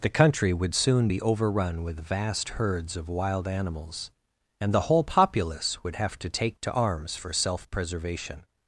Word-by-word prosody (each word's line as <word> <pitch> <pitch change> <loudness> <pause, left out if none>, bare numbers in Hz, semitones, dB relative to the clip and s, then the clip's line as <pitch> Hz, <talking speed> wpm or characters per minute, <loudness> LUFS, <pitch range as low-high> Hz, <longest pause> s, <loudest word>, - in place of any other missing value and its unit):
The - - +1
country 145 -11 +5
would 90 -1 -1
soon 125 0 +4
be 95 -2 0
overrun 105 -6 0
with 85 -1 -7
vast 95 +5 -2
herds 90 -6 -3
of 85 -1 -8
wild 95 +1 -2
animals 85 -4 -5 0.5
and 100 +1 0
the 105 - +5
whole 160 +1 +5
populace 110 - +2
would - - -6
have - - -3
to - - -7
take 115 0 -2
to - - -3
arms 95 -10 -1
for 90 -3 -9
self 90 +2 0
preservation. 85 -2 -6
95 Hz, 175 wpm, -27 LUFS, 85-110 Hz, 0.5 s, country